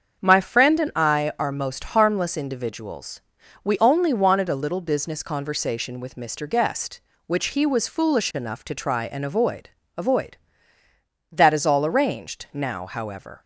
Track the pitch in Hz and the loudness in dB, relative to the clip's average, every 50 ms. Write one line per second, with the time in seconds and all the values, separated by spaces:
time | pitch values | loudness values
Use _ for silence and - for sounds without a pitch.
0 | _ _ _ _ - 185 185 190 185 - - 240 262 294 320 311 320 - - 160 | _ _ _ _ 4 6 6 6 4 2 4 4 6 6 4 2 0 -2 0 0
1 | 160 151 151 147 147 151 - - 156 143 139 139 139 135 131 - - - - 220 | 2 2 2 2 0 -2 -2 -2 -4 -4 -2 -2 -4 -4 -4 -8 -12 -2 2 4
2 | 214 214 214 196 175 170 - 160 139 135 135 123 127 113 - - 110 101 85 71 | 4 4 2 0 -2 -2 -4 -6 -6 -6 -6 -4 -6 -6 -6 -8 -10 -10 -10 -10
3 | - - - - _ _ _ _ _ - - - _ 202 220 - 220 240 302 349 | -12 -14 -16 -16 _ _ _ _ _ -20 -20 -6 _ -2 2 4 6 6 6 4
4 | 359 330 254 202 190 190 185 196 190 180 143 135 143 147 175 190 170 160 151 147 | 4 2 2 4 4 4 4 4 2 0 -2 -2 -2 -2 -4 -4 -2 -2 -2 -2
5 | - 170 156 - - - 156 143 147 151 147 - - 143 117 113 - - 123 123 | -2 -6 -8 -8 -6 -6 -6 -6 -4 -4 -6 -4 -2 -4 -4 -4 -6 -8 -8 -8
6 | 123 131 - 123 120 113 - - 139 147 - 240 214 - - - - - - - | -10 -10 -10 -10 -10 -10 -8 -10 -6 -2 0 0 0 0 -2 -4 -8 -10 -12 -18
7 | _ _ _ _ _ - 175 180 - - - 277 294 294 269 233 - - - - | _ _ _ _ _ -2 -2 -2 -2 -2 0 0 2 2 2 0 -2 -2 -2 0
8 | 320 320 302 226 - - - 143 120 113 107 - - - 147 - - 151 127 117 | 2 2 2 2 0 0 -4 -4 -6 -6 -8 -10 -8 -10 -10 -6 -2 -2 -2 -2
9 | 117 - - 139 143 143 151 214 240 170 110 - - - _ _ _ _ _ - | -2 -4 -6 -6 -6 -2 0 0 0 0 -2 -6 -14 -20 _ _ _ _ _ -4
10 | 175 240 269 202 - - - _ _ _ _ _ _ _ _ _ _ _ _ _ | 0 0 0 0 0 -4 -14 _ _ _ _ _ _ _ _ _ _ _ _ _
11 | _ _ _ _ _ _ 165 151 170 156 151 151 143 160 143 143 147 156 190 262 | _ _ _ _ _ _ 4 6 6 6 6 4 2 2 2 2 2 2 2 2
12 | 294 233 131 117 87 - - _ - _ - 143 143 127 107 90 90 92 - 117 | 0 0 -2 -6 -10 -14 -14 _ -14 _ -6 -4 -4 -4 -4 -6 -8 -8 -8 -8
13 | 113 104 98 95 - 58 - - _ | -8 -8 -8 -12 -14 -16 -18 -18 _